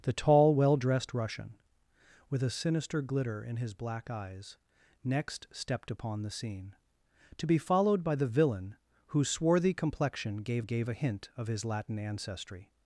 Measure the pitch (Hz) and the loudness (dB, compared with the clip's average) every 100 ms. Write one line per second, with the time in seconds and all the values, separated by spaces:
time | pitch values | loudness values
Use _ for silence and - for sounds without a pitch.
0 | - - - 147 151 143 143 147 127 131 | -2 0 6 8 8 6 6 4 4 0
1 | - 120 113 - 107 113 _ _ _ _ | 0 -4 -4 -6 -12 -16 _ _ _ _
2 | _ - _ 135 131 - 170 160 - 156 | _ -20 _ -2 -2 0 0 0 0 -4
3 | 135 135 123 107 117 117 120 98 117 113 | -2 -2 -2 -6 -6 -4 -6 -6 -6 -6
4 | - 113 95 95 - - _ _ _ _ | -6 -8 -8 -12 -16 -20 _ _ _ _
5 | 127 135 - - - - - 123 - 110 | -2 -2 -2 -12 -14 -12 -6 -6 -6 -8
6 | 113 107 104 - 117 98 95 - _ _ | -6 -4 -6 -6 -8 -8 -12 -16 _ _
7 | _ _ _ - 156 160 - 185 202 202 | _ _ _ -6 2 2 4 4 4 2
8 | 165 143 135 117 156 98 92 - _ _ | 0 0 2 4 4 2 -8 -14 _ _
9 | _ 147 135 - 160 175 185 175 156 - | _ 0 0 2 4 4 4 2 -2 0
10 | 143 - 110 104 107 120 113 117 117 110 | -2 -2 -6 -6 -4 -4 -2 -2 -2 -2
11 | 139 101 - - 113 110 113 107 - 107 | -2 -4 -8 -8 -6 -4 -4 -4 -4 -6
12 | 104 104 - 92 - 92 98 _ | -4 -6 -8 -10 -12 -14 -18 _